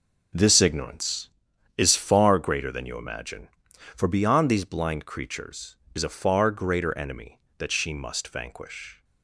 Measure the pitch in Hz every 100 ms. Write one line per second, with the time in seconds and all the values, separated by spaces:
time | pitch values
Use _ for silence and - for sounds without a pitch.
0 | _ _ _ 85 104 - 92 76 64 -
1 | - - - _ _ _ _ - 92 -
2 | - 101 104 95 78 69 65 64 62 60
3 | 57 55 - - - _ _ - - -
4 | 92 98 107 143 151 107 90 85 82 78
5 | - - 69 - - - - _ _ -
6 | 80 - 98 95 107 104 92 87 85 -
7 | 69 62 - _ _ _ 78 - 80 76
8 | 62 - - 67 58 - - - - -
9 | _ _